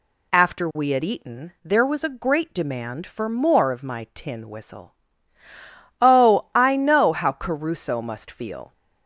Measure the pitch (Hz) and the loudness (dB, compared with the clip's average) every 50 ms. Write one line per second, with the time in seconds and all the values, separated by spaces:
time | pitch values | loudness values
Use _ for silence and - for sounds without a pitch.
0 | _ _ _ _ _ _ - 180 180 175 - - 180 160 - 156 147 143 139 131 | _ _ _ _ _ _ 2 2 2 2 0 -4 -6 -4 -2 -4 -2 0 0 -2
1 | 151 185 233 - _ 127 117 123 147 175 _ _ _ 160 196 220 254 269 294 294 | -2 -4 -6 -8 _ -14 -12 -12 -14 -16 _ _ _ 0 2 2 2 2 0 -2
2 | - 311 262 233 - 254 277 320 330 _ _ 180 160 143 135 123 117 120 123 143 | -4 -6 -6 -4 -2 0 0 0 -2 _ _ -4 -4 -4 -4 -6 -8 -8 -8 -10
3 | 185 - - - 220 220 226 240 269 330 320 233 147 135 127 120 139 131 123 117 | -10 -12 -8 -6 -6 -4 -2 0 2 4 4 4 4 2 -2 -4 -8 -10 -8 -10
4 | 113 _ _ - - 151 123 113 110 110 107 110 - - 104 104 90 90 _ _ | -10 _ _ -10 -10 -8 -10 -10 -12 -12 -12 -10 -10 -10 -12 -12 -18 -20 _ _
5 | _ _ _ _ _ _ _ _ _ - - - - - - - _ _ _ _ | _ _ _ _ _ _ _ _ _ -20 -20 -20 -20 -20 -20 -20 _ _ _ _
6 | 240 254 254 254 247 226 208 - - _ _ 240 247 269 277 269 269 285 302 294 | 6 6 8 8 8 6 6 4 0 _ _ 2 2 2 2 0 2 2 4 4
7 | 240 170 160 151 165 143 135 _ - - 165 147 156 160 165 - - - 123 117 | 4 2 0 0 -2 -4 -4 _ -6 -6 -6 -4 -4 -6 -4 -4 -4 -4 -4 -4
8 | 113 117 110 - - - - _ 123 101 82 65 62 - _ _ _ _ _ _ | -4 -8 -6 -8 -8 -10 -8 _ -10 -10 -10 -12 -14 -16 _ _ _ _ _ _
9 | _ | _